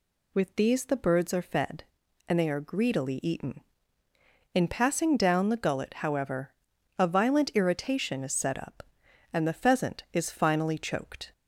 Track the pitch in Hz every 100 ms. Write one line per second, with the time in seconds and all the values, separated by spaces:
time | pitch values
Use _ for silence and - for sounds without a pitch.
0 | _ _ _ 196 185 - 214 254 - 269
1 | 180 170 170 180 - 151 - 156 - _
2 | _ _ - 170 160 143 143 175 240 175
3 | 135 131 165 165 139 - _ _ _ _
4 | _ _ _ _ _ 185 170 - 247 -
5 | 330 269 180 180 202 226 160 135 - -
6 | 156 143 135 131 139 _ _ _ _ -
7 | 185 185 233 285 285 214 180 175 - 269
8 | - 135 135 - 135 131 - _ - _
9 | _ _ _ 170 160 165 247 262 - -
10 | - 175 - - 160 156 160 156 - -
11 | - - - _